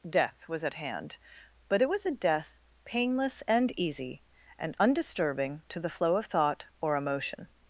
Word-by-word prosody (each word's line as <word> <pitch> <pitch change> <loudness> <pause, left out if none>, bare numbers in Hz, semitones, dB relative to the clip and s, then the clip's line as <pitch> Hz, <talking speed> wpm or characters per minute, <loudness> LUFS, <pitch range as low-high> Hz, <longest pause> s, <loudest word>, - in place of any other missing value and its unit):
Death 165 - +1
was 165 -1 -4
at 150 - -1
hand; - - -7 0.5
but 200 - +4
it 260 - +5
was 400 0 -1
a 315 -7 -1
death 155 -7 0 0.3
painless 255 +2 +1
and 240 +2 +4
easy, 145 -7 -4 0.3
and 160 -2 -6
undisturbing 155 - +3
to 175 - -6
the 170 -2 -4
flow 170 +2 +3
of 215 - -3
thought 150 -5 +1 0.2
or 150 -2 +2
emotion. 140 -1 -3
170 Hz, 165 wpm, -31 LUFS, 150-245 Hz, 0.5 s, it